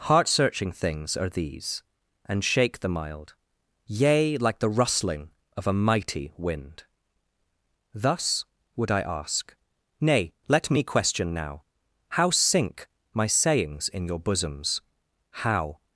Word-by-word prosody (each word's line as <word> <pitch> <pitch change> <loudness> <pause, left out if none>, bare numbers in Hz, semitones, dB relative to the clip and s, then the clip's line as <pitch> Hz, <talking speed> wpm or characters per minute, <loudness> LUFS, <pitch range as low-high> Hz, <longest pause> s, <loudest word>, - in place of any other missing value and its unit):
"Heart 160 +3 +6
searching 120 -9 +2
things 80 -4 -3
are 95 - -3
these, 80 -7 -6 0.4
and 100 0 -3
shake 125 +4 +3
the 95 - -3
mild, 75 -3 -8 0.5
Yea, 150 +6 +3
like 115 -3 +1
the 115 - 0
rustling 100 -9 +1 0.3
of - - -7
a 100 - +2
mighty 100 -7 0
wind. 80 -4 -7 1.1
"Thus - - +1 0.3
would 115 -1 -2
I 100 -2 +2
ask: 80 -5 -4 0.4
'Nay, 140 - +3
let - - +3
me - - +4
question 85 -2 0
now, 75 -2 -8 0.4
How 175 +2 +2
sink 165 - +3 0.3
my 110 -1 0
sayings 100 - +3
in 90 -3 -7
your 85 -1 -5
bosoms? 85 -6 -1 0.5
how? 75 -2 -3
95 Hz, 130 wpm, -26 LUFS, 80-115 Hz, 1.1 s, Heart